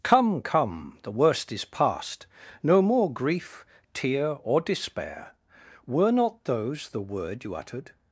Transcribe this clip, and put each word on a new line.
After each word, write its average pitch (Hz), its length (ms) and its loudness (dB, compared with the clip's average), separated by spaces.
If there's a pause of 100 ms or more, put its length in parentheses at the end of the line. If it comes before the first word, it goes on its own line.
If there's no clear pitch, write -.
Come, 233 380 4
come, 85 640 -2
the - 80 -10
worst 135 400 2
is 104 120 -8
past: - 640 -2 (380)
no 180 180 6
more 208 300 2
grief, 147 540 -4 (280)
tear 139 500 -2
or 127 160 2
despair; - 760 -6 (500)
were 180 260 2
not 240 340 0
those 127 440 -4
the 107 120 -6
word 98 440 -6
you 98 100 -8
uttered? 120 380 -10 (200)